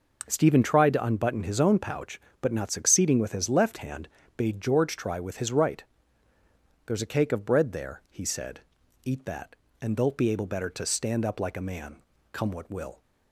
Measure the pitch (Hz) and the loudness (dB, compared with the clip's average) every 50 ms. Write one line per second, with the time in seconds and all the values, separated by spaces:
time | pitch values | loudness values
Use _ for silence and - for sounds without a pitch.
0 | _ _ _ _ - - - - 156 156 147 135 113 - - 151 151 147 135 139 | _ _ _ _ -8 -8 0 6 6 8 8 8 6 6 6 6 6 6 4 2
1 | - 117 113 101 123 120 127 113 98 90 101 107 147 190 214 185 - - - 73 | 0 0 0 0 0 -2 -2 -2 -4 -2 0 2 4 4 4 4 2 -4 -8 -8
2 | - - - - _ _ _ _ - 120 117 110 101 - - 90 - - - - | -10 -14 -16 -20 _ _ _ _ -4 -2 -2 -2 -4 -4 -6 -2 2 2 4 4
3 | 185 156 135 120 107 104 - 95 92 113 127 165 220 226 - - - 73 71 76 | 4 4 4 2 2 0 -2 -6 -2 2 4 2 2 2 -2 -12 -12 -12 -10 -12
4 | 76 - _ _ _ _ _ - 117 110 104 101 - 127 131 151 165 151 - - | -12 -16 _ _ _ _ _ -2 -2 -2 -2 -2 -2 2 2 2 2 0 -4 -8
5 | - 98 87 90 87 95 - - 123 113 123 139 160 - - - - _ _ _ | -6 -6 -6 -4 -6 -10 -8 -6 -6 -2 2 2 2 0 -2 -10 -18 _ _ _
6 | _ _ _ _ _ _ _ _ _ _ _ _ _ _ _ _ _ - 117 101 | _ _ _ _ _ _ _ _ _ _ _ _ _ _ _ _ _ -6 -4 -4
7 | 113 - - 147 147 143 127 104 104 - 120 143 160 123 - 80 67 65 67 - | -4 -2 2 0 2 2 0 -4 0 2 4 4 4 2 -4 -8 -8 -10 -12 -16
8 | _ _ _ - 90 - - - 64 64 - - _ _ _ _ _ _ _ _ | _ _ _ -8 -6 -6 -6 -6 -8 -10 -12 -16 _ _ _ _ _ _ _ _
9 | _ 127 131 131 - - 82 69 - _ - _ _ _ _ _ 113 113 107 110 | _ -6 -6 -4 -6 -10 -10 -10 -12 _ -20 _ _ _ _ _ -4 -4 0 2
10 | 123 139 135 - 127 113 107 98 104 92 98 95 92 90 - - 82 - - - | 0 0 2 2 0 2 2 -2 -4 -4 -4 -4 -4 -6 -6 -8 -6 -4 -4 -4
11 | - 110 117 117 110 - - - 98 90 - 92 90 95 92 85 73 73 76 - | -2 -2 0 0 0 -2 -2 -4 -6 -6 -6 -6 -8 -8 -8 -8 -10 -12 -16 -20
12 | _ _ _ _ _ _ - - 113 104 92 85 82 _ 101 92 76 65 58 _ | _ _ _ _ _ _ -8 -6 -4 -4 -4 -8 -12 _ -10 -10 -10 -10 -12 _
13 | _ _ _ _ _ _ | _ _ _ _ _ _